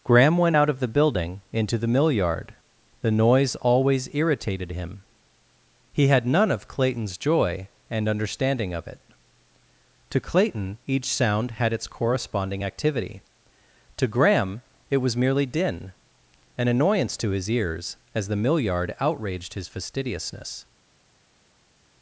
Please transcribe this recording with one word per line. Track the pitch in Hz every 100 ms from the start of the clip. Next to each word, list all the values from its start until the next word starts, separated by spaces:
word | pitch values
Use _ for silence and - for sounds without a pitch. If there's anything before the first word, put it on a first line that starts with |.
Graham | - 120 139 175
went | 170
out | 156 147
of | 131
the | 127
building | 131 156 110 85 95 _
into | 113 107 117
the | 113
mill | 123 160
yard. | 117 87 85 - - _ _ _ _
The | 117
noise | 107 113 131 135 -
always | 123 123 135 135 127
irritated | 143 165 143 - 95 87
him. | 87 85 92 - _ _ _ _ _ _ _ _
He | - 139
had | 135
none | 120 156 208
of | 113 -
Clayton's | - 131 117 104 92
joy | 143 165 98 87 98 _ _
and | 113 107
understanding | 104 107 - 131 131 95
of | 85 -
it. | - _ _ _ _ _ _ _ _ _ _ _
To | 135
Clayton | - 175 214 110 95 104 -
each | 131
sound | - - 117 104 123
had | 113 117
its | 113 -
corresponding | - 117 135 - 101 95 98
activity. | 98 - 151 139 92 98 _ _ _ _ _ _ _ -
To | 120
Graham | 110 170 180 95 107 _ _ _
it | 139
was | 127 117
merely | 127 135 139
din, | 147 180 87 95 - _ _ _ _ _ -
an | 123
annoyance | 120 165 208 113 -
to | 110
his | 98 92
ears, | 120 92 82 - - _
as | 113 98
the | 104
mill | 117 165
yard | 107 90 90 -
outraged | 143 147 107 92 87 101
his | 90
fastidiousness. | 101 - 131 135 85 - - - - - _ _ _ _ _ _ _ _ _ _ _ _ _